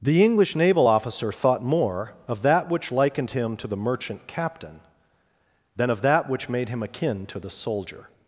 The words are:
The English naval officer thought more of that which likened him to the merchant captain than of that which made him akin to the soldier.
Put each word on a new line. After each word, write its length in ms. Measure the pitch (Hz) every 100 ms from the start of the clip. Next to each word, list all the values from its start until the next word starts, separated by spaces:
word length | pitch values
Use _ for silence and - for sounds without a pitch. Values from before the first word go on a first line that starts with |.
The 200 | 131 165
English 320 | 214 226 185
naval 320 | 156 175 175
officer 440 | 123 110 120 - 110
thought 320 | - 131 127
more 520 | 123 165 117 90 110 -
of 160 | - 110
that 280 | 127 170 170
which 200 | 170 -
likened 420 | 127 143 143 127
him 260 | 123 113 110
to 100 | 110
the 80 |
merchant 520 | 101 110 127 - 101 -
captain 520 | - 165 - 78 78 _ _ _ _ _ _ _ _ _
than 140 | - 123
of 120 | 110
that 260 | 131 160 143
which 180 | 127 -
made 220 | 123 117
him 120 | 120
akin 440 | 107 - 160 101
to 140 | 98 98
the 100 | 90
soldier. 600 | - - 104 90 - - _